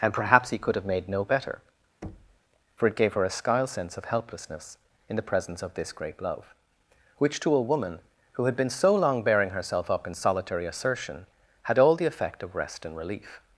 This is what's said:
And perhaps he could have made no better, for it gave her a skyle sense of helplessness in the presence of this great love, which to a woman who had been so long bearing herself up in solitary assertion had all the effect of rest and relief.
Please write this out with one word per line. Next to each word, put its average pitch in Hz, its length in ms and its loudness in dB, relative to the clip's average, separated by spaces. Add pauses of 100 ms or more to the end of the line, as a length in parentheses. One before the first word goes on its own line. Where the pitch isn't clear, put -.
And 107 120 2
perhaps 113 360 6
he 113 80 -2
could - 180 -2
have 95 100 -4
made 92 220 -2
no 98 160 -2
better, - 380 -2 (1160)
for 117 100 2
it 104 80 2
gave 107 180 4
her 95 120 2
a 95 40 -2
skyle 127 380 0
sense 90 300 -8
of - 80 -12
helplessness - 720 -6 (320)
in 110 80 -4
the 107 120 -6
presence 90 320 -2
of 92 140 -10
this 82 160 -6
great - 300 -10
love, 82 240 -6 (720)
which 143 220 0
to 143 140 2
a 135 80 4
woman 113 360 -2 (360)
who 123 120 -2
had 123 100 2
been 131 140 0
so 190 240 4
long 139 300 2
bearing 104 260 4
herself 92 400 -4
up 92 160 0
in 90 80 -8
solitary 92 520 -2
assertion 92 600 -6 (380)
had 117 160 4
all 156 160 8
the 170 100 -2
effect - 380 -4
of 87 120 -10
rest 78 300 -6
and 80 100 -8
relief. 87 460 -10 (160)